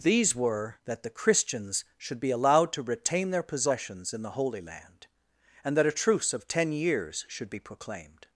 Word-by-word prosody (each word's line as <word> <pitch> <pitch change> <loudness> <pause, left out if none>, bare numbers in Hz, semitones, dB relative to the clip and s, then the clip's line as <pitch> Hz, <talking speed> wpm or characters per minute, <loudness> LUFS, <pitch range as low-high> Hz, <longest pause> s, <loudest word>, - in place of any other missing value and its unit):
These 220 - +5
were, 115 -3 -2
that 115 -2 -7
the - - -8
Christians 105 - +2
should - - -9
be 135 +1 -1
allowed 145 +7 +5
to 145 - -3
retain 165 +9 -1
their 180 -2 -1
possessions 125 - -2
in 115 -1 -8
the 105 - -9
Holy 130 -4 -3
Land, 80 +1 -17 0.6
and 140 +2 -2
that 155 - +6
a 150 - +4
truce 200 +7 +2
of - - -8
ten 165 -1 +1
years 150 - -2
should - - -10
be - - -8
proclaimed. 80 -1 -14
130 Hz, 185 wpm, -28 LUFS, 105-160 Hz, 0.6 s, that